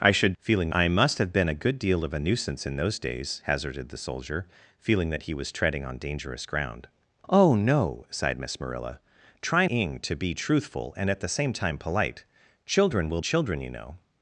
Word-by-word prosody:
"I 100 - +9
should 100 0 +4
feeling 95 -7 +1
I 90 0 +4
must 125 +12 +5
have 100 -7 0
been 95 -4 +4
a 75 - -1
good 125 - 0
deal 95 -6 +1
of - - -8
a 75 - -2
nuisance 85 - -1
in 70 - -4
those 100 +10 -1
days," 65 - -5
hazarded 60 - -2
the - - -12
soldier, 70 +8 -6 0.3
feeling 95 -7 +1
that 75 0 -4
he 80 - -5
was 70 -2 -5
treading 75 -3 0
on 65 -1 -8
dangerous 70 +3 -7
ground. 65 -5 -4 0.4
"Oh, 185 -7 +8
no!" 110 - +2
sighed 65 - -1
Miss 60 -2 -6
Marilla, 60 -1 -7 0.4
try 175 +3 +4
ing 100 - 0
to - - -4
be 90 -2 -2
truthful 150 - -1
and 100 0 0
at 100 0 -1
the 90 - -4
same 140 +3 0
time 95 -10 -2
polite. - - -2 0.4
"Children 170 - +3
will 85 0 -1
children, 145 - 0
you 65 - -8
know." 60 +7 -13
85 Hz, 205 wpm, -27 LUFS, 70-110 Hz, 0.4 s, I